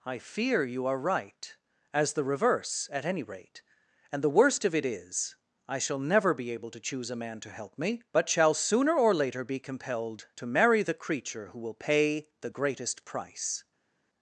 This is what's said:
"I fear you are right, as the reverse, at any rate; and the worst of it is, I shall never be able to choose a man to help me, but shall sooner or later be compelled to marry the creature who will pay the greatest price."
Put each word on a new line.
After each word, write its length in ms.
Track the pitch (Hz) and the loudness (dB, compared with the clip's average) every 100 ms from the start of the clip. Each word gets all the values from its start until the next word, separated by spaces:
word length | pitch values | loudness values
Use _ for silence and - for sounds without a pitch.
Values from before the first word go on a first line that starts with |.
"I 140 | 127 123 | -8 -10
fear 440 | - - 254 220 | -8 -4 0 2
you 220 | 131 127 | 0 -2
are 140 | 127 135 | -2 0
right, 560 | 147 175 101 _ - - _ _ _ | 0 -2 -4 _ -18 -18 _ _ _
as 200 | 147 147 | 0 0
the 100 | - | 0
reverse, 680 | 135 139 233 139 - - - | 0 2 2 2 -2 -8 -6
at 140 | 143 | -4
any 180 | 151 185 | -2 -4
rate; 380 | 107 95 - - _ _ _ _ _ | -6 -12 -14 -20 _ _ _ _ _
and 100 | 143 | 0
the 60 | 147 | 4
worst 360 | 151 277 - | 6 6 4
of 100 | 196 | 0
it 100 | 156 | 0
is, 500 | 139 98 87 - - - _ _ - | 0 -6 -8 -8 -8 -12 _ _ -10
I 120 | 135 | -6
shall 200 | - 139 | -4 -4
never 340 | 139 208 185 | 2 4 4
be 180 | 131 120 | 0 -4
able 200 | 117 113 | -8 -10
to 80 | 113 | -10
choose 300 | - 131 117 | -8 -6 -6
a 60 | |
man 240 | 120 117 110 | -6 -8 -10
to 80 | 107 | -12
help 280 | 101 104 - | -12 -12 -4
me, 240 | 175 233 _ | -4 -4 _
but 160 | 156 170 | 2 2
shall 260 | 170 160 | 4 6
sooner 400 | 156 - 220 277 | 4 2 4 4
or 200 | 330 226 | 6 4
later 300 | 165 135 123 | 4 0 -2
be 160 | 120 135 | -6 -6
compelled 680 | - 131 131 120 113 110 - - | -6 -10 -6 -4 -4 -8 -16 -12
to 100 | 123 | -2
marry 340 | 135 233 226 | 4 6 4
the 120 | 175 | 2
creature 560 | 151 - 147 - 113 95 | -4 -4 -4 -4 -12 -12
who 100 | 117 | -10
will 160 | 113 | -10
pay 520 | 107 - 151 151 151 - _ | -8 2 4 4 0 -6 _
the 80 | 120 | -10
greatest 560 | 110 143 123 120 - | -2 -2 -2 -6 -8
price." 600 | - 127 87 - - - _ _ _ _ _ _ | -8 -8 -8 -10 -8 -8 _ _ _ _ _ _